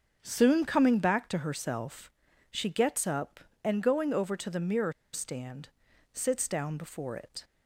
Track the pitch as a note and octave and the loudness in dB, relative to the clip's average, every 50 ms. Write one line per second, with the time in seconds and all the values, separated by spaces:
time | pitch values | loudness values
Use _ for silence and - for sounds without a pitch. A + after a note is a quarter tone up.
0 | _ _ _ _ _ - - - A#3+ B3 D4+ E4 D#4 - - D#4 C4+ B3+ A#3+ G#3 | _ _ _ _ _ -12 4 6 6 6 6 4 2 2 4 4 6 6 6 4
1 | F3 F3+ G3 A#3 - _ - E3+ C#3+ D#3 C#3+ - - D3+ B2 A2+ A#2 D3 - - | 4 2 2 2 -2 _ -4 -4 -2 -4 -6 -4 -4 -4 -4 -4 -6 -8 -12 -16
2 | - - _ _ _ _ _ _ _ _ - - - G3+ D#3+ - A#3 C#4+ - - | -20 -20 _ _ _ _ _ _ _ _ -8 -4 -4 -2 2 2 2 2 2 -2
3 | - F#3+ D3 C#3 D3 _ _ - - _ _ _ - A3 G#3 G#3 G3 B3 C4+ D#4 | -2 -2 -2 -2 -4 _ _ -20 -20 _ _ _ -2 -2 0 2 2 2 2 2
4 | D#4 D4+ - G3+ G3 F3+ G3 F#3+ - G3 E3+ F3 E3+ F3+ G3+ A#3 A3 E3+ D#3+ _ | 0 0 0 0 0 -2 -4 -6 -4 -4 -4 -2 -2 0 0 0 0 -2 -4 _
5 | _ _ - - - - D3 B2+ B2+ B2+ B2+ C#3 D3+ - _ _ _ _ _ _ | _ _ -10 -10 -8 -6 -8 -8 -8 -10 -12 -14 -16 -18 _ _ _ _ _ _
6 | _ _ _ - - B3+ C4 - - - - D#3 C#3+ D3+ D#3 D3 E3 - - - | _ _ _ -2 0 0 0 0 -2 -2 -2 -2 -2 -2 -4 -6 -8 -10 -10 -8
7 | C#3+ B2+ A#2 - - _ _ - - _ _ _ _ | -6 -6 -6 -8 -10 _ _ -20 -20 _ _ _ _